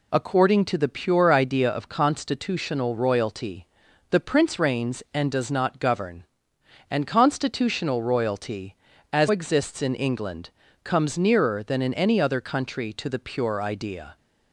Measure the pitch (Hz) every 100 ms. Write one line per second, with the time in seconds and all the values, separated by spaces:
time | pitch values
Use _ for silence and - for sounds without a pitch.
0 | _ 143 - 180 190 208 185 165 139 -
1 | - 175 175 143 131 135 123 104 - -
2 | 147 151 - 135 - 180 - 143 123 113
3 | 127 123 110 - 110 90 - _ _ _
4 | _ 175 - 285 330 - 156 120 117 123
5 | - 147 143 135 117 139 127 - 131 117
6 | 92 87 - _ _ _ _ - _ 143
7 | 139 214 269 - 277 - 240 - 165 123
8 | 117 123 113 101 - 101 95 _ _ _
9 | _ 151 156 208 160 156 - - 135 127
10 | 135 123 101 85 85 _ _ _ - 170
11 | 151 170 190 233 131 104 107 131 131 127
12 | 196 226 139 131 - 135 127 - 110 104
13 | 139 123 - - 117 104 104 104 107 90
14 | 73 - _ _ _